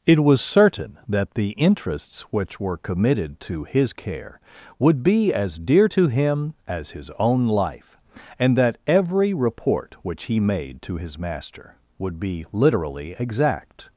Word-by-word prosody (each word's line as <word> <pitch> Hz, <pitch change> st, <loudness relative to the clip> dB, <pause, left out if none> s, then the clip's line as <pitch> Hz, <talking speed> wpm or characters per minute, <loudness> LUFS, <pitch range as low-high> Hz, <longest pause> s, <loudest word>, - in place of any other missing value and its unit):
It 165 Hz, -2 st, +7 dB
was 140 Hz, -4 st, +6 dB
certain 200 Hz, -, +4 dB
that 100 Hz, -1 st, -2 dB
the 105 Hz, -4 st, -1 dB
interests 155 Hz, -, 0 dB
which -, -, -4 dB
were 95 Hz, -3 st, -4 dB
committed 90 Hz, -, -1 dB
to 80 Hz, -5 st, -7 dB
his 135 Hz, -3 st, +1 dB
care -, -, -10 dB, 0.4 s
would 140 Hz, -1 st, +4 dB
be 210 Hz, +1 st, +4 dB
as 95 Hz, -5 st, -3 dB
dear 195 Hz, -, +5 dB
to 185 Hz, -4 st, +3 dB
him 145 Hz, +3 st, 0 dB
as 85 Hz, -4 st, -7 dB
his -, -, -13 dB
own 120 Hz, +3 st, +2 dB
life, 100 Hz, -5 st, -2 dB, 0.4 s
and 125 Hz, 0 st, +3 dB
that 120 Hz, -3 st, +3 dB
every 195 Hz, +2 st, +3 dB
report 125 Hz, -, -2 dB
which -, -, -7 dB
he 110 Hz, -1 st, 0 dB
made 90 Hz, -12 st, -2 dB
to 90 Hz, -, -7 dB
his 80 Hz, -3 st, -10 dB
master 85 Hz, -2 st, -10 dB, 0.2 s
would 90 Hz, -3 st, -7 dB
be 90 Hz, -4 st, -6 dB
literally 75 Hz, +4 st, 0 dB
exact. 120 Hz, +5 st, -2 dB
115 Hz, 155 wpm, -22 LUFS, 90-145 Hz, 0.4 s, It